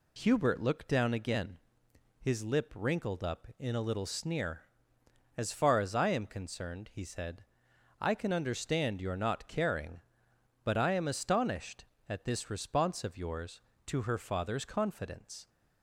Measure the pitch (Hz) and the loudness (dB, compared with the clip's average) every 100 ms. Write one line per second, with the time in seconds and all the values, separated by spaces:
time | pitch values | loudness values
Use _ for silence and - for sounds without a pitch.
0 | _ - 208 247 135 65 117 123 - 135 | _ 0 4 6 4 4 2 0 2 4
1 | 120 117 110 113 98 92 _ _ _ _ | 4 2 0 0 -2 -10 _ _ _ _
2 | _ _ 135 117 107 143 147 - 113 170 | _ _ -2 0 2 0 0 -4 0 0
3 | 110 92 90 80 - - 131 117 110 104 | -2 -2 -2 -4 -8 -6 -2 0 0 0
4 | 95 - 160 165 90 78 - _ _ _ | -2 -4 -2 -2 -2 -4 -12 _ _ _
5 | _ _ _ - 113 - 147 117 98 113 | _ _ _ -6 -6 4 6 6 4 2
6 | 190 151 101 101 90 - 87 90 107 - | 2 2 -2 -8 -8 -6 -6 -6 -10 -10
7 | 90 - 85 92 - _ _ _ _ _ | -8 -6 -6 -8 -18 _ _ _ _ _
8 | - 220 202 175 135 120 - 160 135 95 | -2 0 0 0 0 -4 0 2 2 0
9 | 92 92 113 98 - - 165 87 76 87 | -2 0 0 -2 -4 -2 0 0 -4 -12
10 | _ _ _ _ _ _ - 110 143 185 | _ _ _ _ _ _ 0 2 2 2
11 | 156 131 - 196 247 90 - - - _ | 0 -4 2 4 4 -2 -8 -16 -20 _
12 | - 101 - 120 - 101 - 143 175 - | -8 -4 -2 -2 -2 -6 0 2 2 0
13 | 101 92 85 82 85 - _ _ - 139 | -6 -4 -4 -4 -6 -12 _ _ -4 -2
14 | 110 113 - 92 87 123 - - 208 - | 0 -2 0 -2 0 -4 -2 0 -2 -2
15 | - 87 - - - _ _ _ | -8 -8 -12 -16 -16 _ _ _